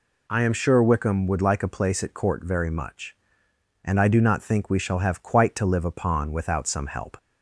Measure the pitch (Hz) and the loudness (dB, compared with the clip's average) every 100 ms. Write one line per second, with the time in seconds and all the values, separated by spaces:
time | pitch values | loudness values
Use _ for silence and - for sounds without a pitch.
0 | _ _ _ 113 117 113 - 127 117 117 | _ _ _ 0 0 0 4 4 6 4
1 | 110 98 92 95 98 101 95 - 95 92 | 2 0 0 2 2 0 -2 -2 -2 -2
2 | - - 101 78 87 90 82 80 65 _ | -6 -4 -4 -4 -4 -2 -2 -4 -8 _
3 | - _ _ _ _ _ _ _ - 98 | -20 _ _ _ _ _ _ _ -2 2
4 | 104 113 113 98 - 110 - 95 - 92 | 4 4 2 0 -2 -4 0 -4 -2 -2
5 | 98 85 - 120 113 - 98 90 85 - | -2 -4 0 2 2 0 0 0 -2 -4
6 | 90 80 76 78 85 78 64 - 71 60 | -4 -2 -2 -6 -4 -4 -4 -6 -8 -10
7 | - - _ _ | -12 -18 _ _